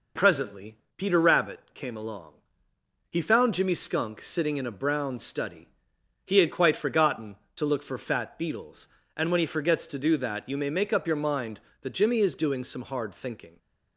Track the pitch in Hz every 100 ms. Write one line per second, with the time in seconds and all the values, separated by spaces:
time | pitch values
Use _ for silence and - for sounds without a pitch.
0 | _ - 196 139 117 101 104 110 _ -
1 | 196 170 165 147 101 92 _ - 135 110
2 | 110 104 78 - _ _ _ _ _ _
3 | _ 175 - 233 247 175 190 175 - 160
4 | 113 107 - - 151 147 127 95 139 147
5 | 143 123 - - 107 82 80 _ _ _
6 | _ _ - 196 160 - 170 - 139 156
7 | 156 127 110 101 _ - 147 143 - 123
8 | - 135 113 - 165 113 76 - - _
9 | _ - 165 175 165 160 147 165 - 139
10 | 147 156 123 107 - 139 143 165 202 214
11 | 165 151 151 143 117 107 _ _ 135 117
12 | 214 240 196 - 156 131 123 135 113 131
13 | 110 - 131 110 85 85 _ _ _